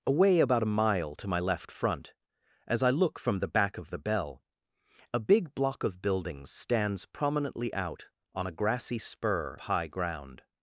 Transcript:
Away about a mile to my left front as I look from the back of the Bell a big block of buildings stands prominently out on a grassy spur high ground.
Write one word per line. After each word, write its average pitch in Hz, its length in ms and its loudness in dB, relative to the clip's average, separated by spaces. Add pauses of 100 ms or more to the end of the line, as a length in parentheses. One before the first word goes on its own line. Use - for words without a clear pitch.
Away 175 340 6
about 120 240 4
a 110 40 2
mile 104 480 2
to - 120 -8
my 90 120 2
left 90 320 -2
front 85 420 -2 (540)
as 113 160 0
I 127 60 4
look 156 300 0
from 101 200 0
the 90 80 0
back 101 300 0
of 82 120 -12
the 85 100 -6
Bell 80 420 -4 (720)
a 120 60 0
big 180 340 4
block 135 300 -2
of 92 180 -2
buildings 85 480 -2
stands 104 560 -2
prominently 143 680 -4
out 87 340 -6 (260)
on 92 140 -4
a 92 40 -6
grassy 113 460 -2
spur 85 640 -4
high 87 260 -2
ground. 78 560 -6 (200)